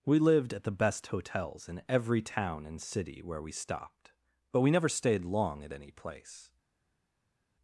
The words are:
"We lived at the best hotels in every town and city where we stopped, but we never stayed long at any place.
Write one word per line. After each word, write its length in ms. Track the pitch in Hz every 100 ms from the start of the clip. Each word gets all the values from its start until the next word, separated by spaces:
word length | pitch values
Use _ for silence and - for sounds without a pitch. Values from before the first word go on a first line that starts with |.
"We 140 | - 156
lived 340 | 156 156 123
at 120 | 101
the 80 | -
best 360 | 98 107 - -
hotels 600 | 98 - 101 82 - -
in 140 | 87 -
every 360 | 127 113 117
town 420 | 110 - 95 78
and 160 | 76 80
city 400 | - 107 85 69
where 200 | 87 80
we 100 | 78
stopped, 640 | - - 80 - _ _ _ _ _ _
but 100 | 127
we 100 | 135
never 180 | 175 165
stayed 360 | - 127 104
long 380 | 87 104 95 73
at 100 | 73
any 180 | 71 71
place. 600 | - 85 73 - - - _ _ _ _ _ _ _ _ _ _ _